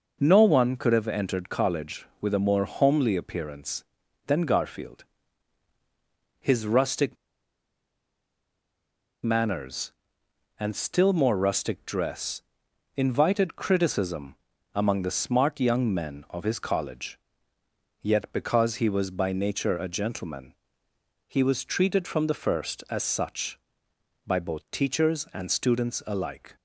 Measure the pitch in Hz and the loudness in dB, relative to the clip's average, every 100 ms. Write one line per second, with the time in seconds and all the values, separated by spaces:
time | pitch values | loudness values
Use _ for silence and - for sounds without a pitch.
0 | _ _ 143 196 220 139 123 127 123 113 | _ _ 6 8 8 6 4 2 2 2
1 | 107 92 95 92 90 - 104 85 78 - | 2 -2 -2 -4 -4 0 0 0 -6 -12
2 | - _ 104 98 101 101 98 - 139 151 | -16 _ -2 2 2 2 0 2 2 4
3 | 123 92 - 87 76 73 - - _ _ | 2 0 -2 -6 -6 -10 -10 -12 _ _
4 | _ _ - 156 156 98 80 - 62 60 | _ _ -2 0 2 2 0 -8 -12 -14
5 | - _ _ _ _ _ _ _ _ _ | -20 _ _ _ _ _ _ _ _ _
6 | _ _ _ _ - 123 107 120 135 - | _ _ _ _ 0 2 4 2 2 -2
7 | 135 _ _ _ _ _ _ _ _ _ | -4 _ _ _ _ _ _ _ _ _
8 | _ _ _ _ _ _ _ _ _ _ | _ _ _ _ _ _ _ _ _ _
9 | _ _ 113 113 113 85 67 - - _ | _ _ 0 0 0 -2 -6 -10 -12 _
10 | _ _ _ _ _ _ 107 - - - | _ _ _ _ _ _ -4 -4 -2 2
11 | 190 180 131 101 98 95 - 95 - 98 | 2 4 2 4 2 0 -4 -6 -4 -4
12 | 80 73 - - _ _ _ _ _ - | -4 -6 -10 -10 _ _ _ _ _ -2
13 | 135 123 160 196 180 - - 185 170 - | 0 4 2 2 -2 -4 0 2 2 0
14 | 90 82 69 - _ _ _ 101 104 98 | -2 -4 -10 -18 _ _ _ -2 0 0
15 | 90 - - 123 143 - 123 120 120 92 | -2 -4 0 2 2 0 0 2 0 0
16 | 78 71 - 87 101 110 - 87 71 64 | -4 -8 -10 -4 -4 -4 -2 -2 -2 -10
17 | - - _ _ _ _ _ _ _ _ | -14 -16 _ _ _ _ _ _ _ _
18 | 101 104 - 104 - 117 117 110 110 98 | 2 2 2 -6 0 2 2 0 0 0
19 | 95 92 95 95 101 101 107 87 90 87 | -2 -2 -2 0 -2 -2 -2 -2 -4 -4
20 | 107 - 87 69 64 _ _ _ _ _ | -4 -6 -8 -10 -14 _ _ _ _ _
21 | _ _ _ 139 131 131 - - 190 190 | _ _ _ 0 2 0 -4 0 2 0
22 | 175 160 156 147 - 82 - - - 110 | -2 -2 -2 -2 0 0 -2 -12 -6 -6
23 | - - 87 - - - _ _ _ _ | -4 -4 -4 -6 -10 -10 _ _ _ _
24 | _ _ - 92 87 78 _ - 135 - | _ _ -2 -2 -2 -8 _ -4 -2 0
25 | 160 160 - 95 90 - 123 120 120 - | 0 0 -8 -8 -6 -2 0 0 -2 -6
26 | - 104 80 67 - - | -6 -4 -4 -8 -20 -20